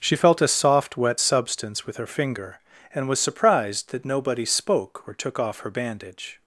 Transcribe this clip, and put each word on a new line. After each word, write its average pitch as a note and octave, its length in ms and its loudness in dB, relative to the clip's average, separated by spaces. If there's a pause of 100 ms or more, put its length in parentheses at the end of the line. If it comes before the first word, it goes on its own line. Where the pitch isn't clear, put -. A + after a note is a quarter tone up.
She - 120 0
felt E3+ 260 6
a D3+ 60 4
soft - 500 2
wet A#2+ 240 0
substance A#2 640 -2
with - 120 -10
her A2+ 100 -8
finger A2+ 540 -6 (340)
and C3+ 140 -4
was C3+ 100 2
surprised C#3 720 2
that C3 160 -8
nobody C3 400 -2
spoke - 640 -2
or G#2+ 60 -12
took - 260 -6
off A2 220 -4
her G#2+ 100 -8
bandage. G#2+ 640 -8 (100)